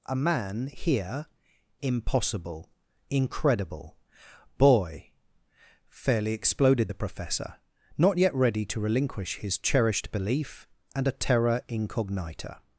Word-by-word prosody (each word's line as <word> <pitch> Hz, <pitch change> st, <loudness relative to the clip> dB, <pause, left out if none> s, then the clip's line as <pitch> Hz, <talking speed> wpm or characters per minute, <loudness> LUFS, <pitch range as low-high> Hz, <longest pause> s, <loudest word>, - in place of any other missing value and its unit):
"A 130 Hz, -, -4 dB
man? 130 Hz, -, -1 dB
Here? 140 Hz, -, -2 dB, 0.5 s
Impossible, 110 Hz, -, -2 dB, 0.4 s
incredible, 120 Hz, -, -1 dB, 0.6 s
boy!" 110 Hz, -, +4 dB, 0.8 s
fairly 110 Hz, -4 st, 0 dB
exploded 130 Hz, +1 st, +3 dB
the -, -, -7 dB
professor, -, -, -5 dB, 0.4 s
not 180 Hz, +4 st, +5 dB
yet 185 Hz, -4 st, +4 dB
ready 115 Hz, -5 st, +2 dB
to 110 Hz, -, -4 dB
relinquish 110 Hz, -3 st, -1 dB
his 100 Hz, -3 st, -2 dB
cherished 115 Hz, -6 st, +2 dB
belief 120 Hz, +8 st, -3 dB, 0.3 s
and 135 Hz, 0 st, -1 dB
a 135 Hz, -, +2 dB
terra 120 Hz, -2 st, +2 dB
incognita. 100 Hz, -7 st, -5 dB
120 Hz, 105 wpm, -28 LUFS, 105-135 Hz, 0.8 s, not